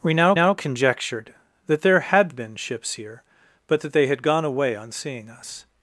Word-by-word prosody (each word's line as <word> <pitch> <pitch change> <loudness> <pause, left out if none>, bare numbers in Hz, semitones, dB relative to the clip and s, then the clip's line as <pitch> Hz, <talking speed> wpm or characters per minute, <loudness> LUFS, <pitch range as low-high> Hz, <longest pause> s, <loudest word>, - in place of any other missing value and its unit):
We 160 -2 +1
now 170 +4 +6
now 175 +1 +5
conjectured 130 - -2 0.3
that 155 -1 0
there 185 0 +5
had 190 -4 +3
been 110 -3 -12
ships - - -6
here, 110 0 -16 0.5
but 155 - +2
that 155 -2 -10
they 150 -3 +4
had 140 +1 -2
gone 155 +1 +1
away 135 -4 -2
on 110 +2 -14
seeing 120 -3 -10
us. 115 - -15
145 Hz, 195 wpm, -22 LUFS, 120-160 Hz, 0.5 s, now